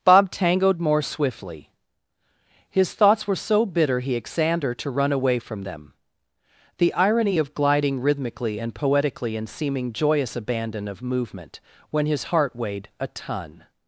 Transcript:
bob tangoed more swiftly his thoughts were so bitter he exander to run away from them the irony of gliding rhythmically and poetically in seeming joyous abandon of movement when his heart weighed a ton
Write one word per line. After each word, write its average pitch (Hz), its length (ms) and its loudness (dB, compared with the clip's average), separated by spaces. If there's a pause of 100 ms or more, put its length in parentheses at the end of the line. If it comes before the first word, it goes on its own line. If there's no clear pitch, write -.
bob 185 280 8
tangoed 185 500 2
more 151 220 2
swiftly 95 640 -4 (960)
his 190 260 0
thoughts 214 340 4
were 196 80 0
so 214 320 0
bitter 151 320 0
he 127 160 -2
exander 156 600 -2
to - 120 -6
run 139 220 0
away 131 260 2
from 110 240 -6
them 78 320 -10 (880)
the 175 140 2
irony 202 460 2
of 151 180 -2
gliding 143 440 2
rhythmically 123 600 -2
and 117 140 -6
poetically 139 600 0
in 110 120 -4
seeming 135 440 -4
joyous 147 460 0
abandon 113 500 -4
of 101 140 -8
movement 123 580 -6 (320)
when 151 140 0
his 151 200 -2
heart 151 300 0
weighed 101 320 -6 (140)
a 131 80 -4
ton 87 560 -8 (240)